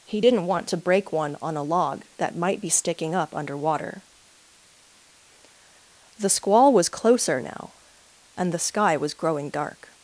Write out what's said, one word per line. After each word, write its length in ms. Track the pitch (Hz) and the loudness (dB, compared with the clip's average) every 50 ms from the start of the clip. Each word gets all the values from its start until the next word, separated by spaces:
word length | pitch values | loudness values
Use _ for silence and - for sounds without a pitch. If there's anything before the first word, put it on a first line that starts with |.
| _ | _
He 180 | - - 214 | -6 -2 4
didn't 260 | 202 247 247 202 170 | 4 4 4 4 0
want 220 | 175 190 165 - | 0 -2 -2 -2
to 100 | - 190 | -4 -6
break 340 | 170 - 180 180 196 196 - | -4 0 2 2 2 2 -2
one 260 | - 156 151 147 147 - | -4 -2 -2 -4 -6 -6
on 140 | - 160 160 | -6 -6 -4
a 80 | 147 143 | -4 -4
log 400 | 147 165 180 165 139 139 - - - - | 0 0 0 0 0 -4 -8 -14 -20 -8
that 180 | - 175 - - | -6 -6 -6 -4
might 240 | 170 170 185 196 - | -4 -2 -2 -2 -4
be 100 | 202 165 | -4 -2
sticking 440 | - - - 175 165 - 165 160 170 | -2 -2 0 -2 -6 -4 -6 -4 -2
up 220 | 185 156 - - | -2 -4 -4 -6
underwater. 680 | 147 147 143 143 143 143 160 156 139 135 - - 196 - _ _ - - - - - - _ - - _ - - - - - _ - - - - - _ - - - - - - - - - - - - - - - - - - | -10 -8 -8 -8 -4 -2 -2 -2 -2 -4 -10 -12 -14 -20 _ _ -20 -20 -20 -20 -20 -20 _ -20 -20 _ -20 -20 -20 -20 -20 _ -20 -20 -20 -20 -20 _ -20 -20 -20 -20 -20 -20 -20 -20 -20 -20 -20 -20 -20 -20 -20 -20 -20 -8
The 120 | - 214 196 | -4 0 0
squall 440 | - - - 196 202 226 262 285 254 | 0 0 2 4 6 8 8 8 6
was 160 | 190 170 - | 6 4 2
closer 500 | - - - 226 247 240 - - 147 127 | -4 0 4 4 4 4 2 -2 -2 -2
now, 320 | 117 - - - - - - - - - - - - - - - - - - | -4 -8 -12 -14 -16 -18 -18 -20 -20 -20 -20 -20 -20 -20 -20 -20 -20 -20 -8
and 160 | - 185 180 | -4 -4 -2
the 60 | 165 | -2
sky 400 | 170 - - - 214 208 185 160 | -2 -4 -4 0 2 2 2 2
was 160 | 139 147 151 - | 2 -2 -4 -6
growing 360 | - - 160 160 147 143 143 | -2 -2 -2 -2 -2 -6 -6
dark. 400 | - 147 147 - - - - - - - | -6 -6 -6 -6 -10 -16 -20 -20 -20 -20